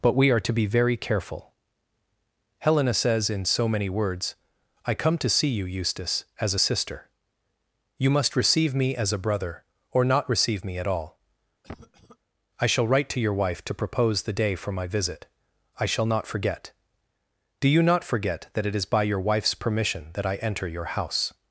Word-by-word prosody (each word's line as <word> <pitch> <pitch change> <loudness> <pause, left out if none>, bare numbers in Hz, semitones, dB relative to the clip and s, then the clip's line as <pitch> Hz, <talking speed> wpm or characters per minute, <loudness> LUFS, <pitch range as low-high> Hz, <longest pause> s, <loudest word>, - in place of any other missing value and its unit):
"But 120 0 +4
we 135 0 +6
are 115 - +4
to 110 +4 -2
be 115 -1 +1
very 120 +3 +2
careful. - - -5 1.1
Helena 150 -5 +3
says, 110 +1 +2
in 100 -3 -4
so 115 +6 +3
many 105 -3 -1
words, 95 -2 -2 0.5
'I - - 0
come 160 +2 +1
to - - -1
see 150 - +4
you, 105 -7 -2
Eustace, 90 -2 -2
as 105 -3 +1
a 100 - 0
sister. - - +1 0.9
You 135 +1 +2
must 140 -2 +2
receive 155 +3 +4
me 135 -1 0
as 110 -4 0
a 105 - -1
brother, 95 -4 -4 0.3
or 125 0 +3
not 130 +1 +2
receive 110 -4 +2
me 90 -2 -7
at 90 - -4
all. 85 -5 -4 1.4
I - - +2
shall 120 -2 +3
write 135 +2 +2
to 125 - -2
your 105 -3 0
wife 90 -4 -2
to - - -5
propose 110 -5 0
the 110 - -4
day 105 -1 0
for 95 +4 -6
my 90 -1 -4
visit. 90 -1 -3 0.5
I - - 0
shall 110 - 0
not 110 -1 0
forget 105 - -4 0.9
do 135 - +3
you 160 +4 +6
not 175 +1 +4
forget 105 -5 -3
that 105 -1 -2
it 105 - -2
is 100 -3 -1
by 105 - +2
your 105 -2 -1
wife's 105 +2 +2
permission 110 -9 -2
that 100 +1 -4
I 95 +1 -1
enter 105 -4 -4
your 85 0 -7
house. - - -1
110 Hz, 190 wpm, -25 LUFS, 95-125 Hz, 1.4 s, we